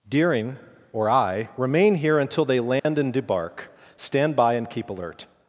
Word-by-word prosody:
"Deering 135 -4 0 0.4
or 110 -1 -1
I 110 -4 +1
remain 160 +11 +3
here 155 -2 +2
until 145 +3 0
they 130 -3 +1
land 135 +5 0
and 135 -4 -1
debark. 85 -10 -4 0.3
Stand 145 +2 -1
by 120 -2 +4
and 115 -1 -4
keep 115 -2 -9
alert." 90 -3 -11
130 Hz, 165 wpm, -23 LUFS, 115-150 Hz, 0.4 s, by